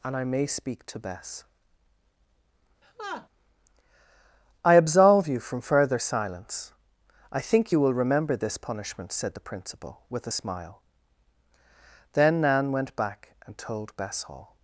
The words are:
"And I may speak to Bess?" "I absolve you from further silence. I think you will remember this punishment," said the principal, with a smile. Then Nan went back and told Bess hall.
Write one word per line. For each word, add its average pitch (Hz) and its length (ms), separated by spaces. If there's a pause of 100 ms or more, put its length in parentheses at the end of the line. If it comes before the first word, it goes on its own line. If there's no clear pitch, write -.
"And 131 120
I 131 80
may 131 240
speak - 400
to - 120
Bess?" - 440 (3250)
"I 170 120
absolve 180 520
you 131 120
from 123 220
further 139 380
silence. 101 760 (580)
I 135 100
think 220 320
you 160 100
will 135 140
remember 135 420
this 107 220
punishment," - 540
said - 220
the - 60
principal, - 720
with 120 160
a 113 60
smile. 90 520 (1300)
Then 160 260
Nan 139 320
went 135 240
back 104 400 (100)
and 110 100
told 107 400
Bess - 280
hall. 73 400